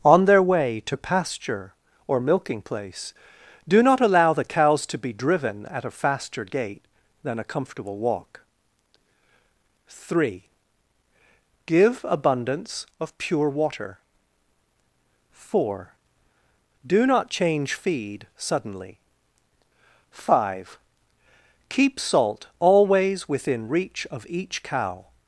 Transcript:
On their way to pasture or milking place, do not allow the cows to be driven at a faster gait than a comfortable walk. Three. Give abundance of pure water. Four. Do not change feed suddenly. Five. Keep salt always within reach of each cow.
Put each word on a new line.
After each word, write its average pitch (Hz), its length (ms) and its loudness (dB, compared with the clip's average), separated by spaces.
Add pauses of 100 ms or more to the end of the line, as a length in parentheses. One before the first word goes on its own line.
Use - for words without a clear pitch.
On 175 220 8
their 196 160 8
way 151 460 0
to 139 100 -6
pasture 120 760 -6 (340)
or 135 120 0
milking 131 440 -2
place, 101 520 -12 (540)
do 202 160 6
not 262 180 4
allow 175 320 6
the 143 120 -2
cows 151 420 2
to 127 120 -8
be 120 140 -8
driven 117 560 -2
at 139 160 -10
a 113 60 -8
faster 135 540 -4
gait 104 360 -8 (440)
than 120 120 -6
a 110 80 -8
comfortable 101 540 -8
walk. 110 420 -4 (1500)
Three. 131 560 -4 (1200)
Give 202 380 4
abundance 139 840 -2 (120)
of - 200 -10
pure 151 300 -2
water. 139 500 -6 (1400)
Four. 117 560 -4 (960)
Do 202 180 4
not 262 240 2
change 156 440 0
feed 107 540 -6 (100)
suddenly. 101 640 -8 (1080)
Five. 101 720 -2 (880)
Keep 269 300 0
salt 117 480 0 (120)
always 190 680 4
within 120 420 -4
reach 175 420 -4
of 123 180 -12
each 180 340 -8
cow. 92 460 -6 (180)